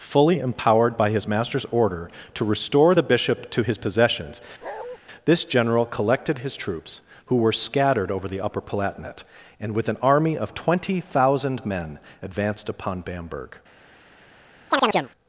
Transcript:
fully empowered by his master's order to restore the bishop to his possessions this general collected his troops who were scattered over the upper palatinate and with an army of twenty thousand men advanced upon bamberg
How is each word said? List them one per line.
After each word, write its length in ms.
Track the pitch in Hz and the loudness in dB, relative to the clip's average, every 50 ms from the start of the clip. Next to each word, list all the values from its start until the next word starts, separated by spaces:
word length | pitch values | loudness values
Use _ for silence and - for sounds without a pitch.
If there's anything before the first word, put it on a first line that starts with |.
fully 380 | - - - 143 147 160 180 147 | -18 2 4 4 6 6 4 2
empowered 580 | - 127 117 - - 117 110 113 117 120 110 | 0 -4 -6 0 2 4 6 6 4 2 2
by 140 | - 110 104 | 2 0 2
his 160 | 110 104 101 | 2 0 -2
master's 380 | 107 104 107 120 - - 135 - | 0 -2 -2 -2 -2 -4 -6 -6
order 440 | - - 120 113 101 90 82 85 80 - - - - _ | -2 0 2 2 2 0 -4 -10 -14 -16 -20 -20 -16 _
to 100 | - 113 | -4 -2
restore 520 | 104 107 - - - - 143 151 170 185 | 0 0 -2 -2 2 4 6 6 6 6
the 100 | 175 139 | 4 4
bishop 480 | - 123 117 - - 120 - - - | 4 2 2 4 0 -2 -2 -4 -4
to 120 | - 127 110 | -2 -2 0
his 140 | 110 113 | 0 -2
possessions 640 | - - 110 87 107 117 - - - 82 73 - - - - - - - - 403 - - - - - _ - - - _ | -2 -4 -2 2 4 4 4 2 -4 -8 -10 -12 -14 -14 -16 -20 -14 -12 -12 -12 -10 -12 -14 -14 -16 _ -20 -20 -4 _
this 200 | - 175 170 - | 2 2 2 2
general 400 | - - 123 117 117 117 117 117 | 0 0 0 2 2 2 0 0
collected 540 | 117 - - 104 107 127 - - - 156 127 | 0 -4 -2 0 0 0 0 0 -6 -6 -4
his 180 | 123 135 - | -6 -10 -10
troops 440 | - - 104 90 80 - - - - _ _ - - _ | -8 -8 -6 -6 -8 -8 -12 -16 -16 _ _ -20 -20 _
who 100 | - 127 | 0 0
were 160 | 123 113 113 | 2 4 2
scattered 580 | 104 - - - - 139 139 139 131 110 95 90 | 2 0 -4 -2 0 2 2 2 2 0 0 -2
over 160 | 98 95 92 | -4 -6 -6
the 140 | 92 98 95 | -6 -6 -4
upper 200 | 95 104 - 104 | -6 -4 -6 -6
palatinate 600 | - - - 101 98 95 - - 80 - - - - _ - - - - _ _ | -6 -4 -4 -2 -2 -4 -4 -8 -14 -14 -14 -16 -20 _ -20 -20 -20 -20 _ _
and 160 | 113 113 104 | -8 -4 -2
with 120 | 110 110 127 | -2 -2 -2
an 80 | 107 - | -2 2
army 340 | - 131 139 151 160 160 - | 4 4 4 4 4 0 -2
of 160 | - 110 - | -2 -6 -6
twenty 460 | - - - - 170 180 - - 190 180 | -8 -4 0 0 0 0 0 -2 -4 -4
thousand 680 | - - - 135 127 135 143 135 - 135 131 117 - | -4 0 2 4 4 4 4 2 0 -4 -4 -4 -4
men 360 | 107 98 90 82 78 73 73 - - - _ | -4 -4 -4 -6 -8 -12 -16 -18 -20 -18 _
advanced 480 | - 101 92 104 101 104 101 - - - | -14 -8 -4 -2 -2 -2 -2 -4 -6 -8
upon 320 | 104 - - 104 92 92 | -8 -6 -6 -6 -6 -6
bamberg 560 | 85 92 90 87 82 80 76 71 64 - - - _ - - _ - - - - _ _ _ _ - - - - _ _ - - - - 320 269 240 220 190 175 139 117 _ _ _ | -8 -8 -10 -10 -10 -10 -10 -12 -12 -14 -18 -20 _ -20 -20 _ -20 -20 -20 -20 _ _ _ _ -20 -20 -20 -20 _ _ -20 -20 -4 -2 2 2 4 4 2 0 -2 -4 _ _ _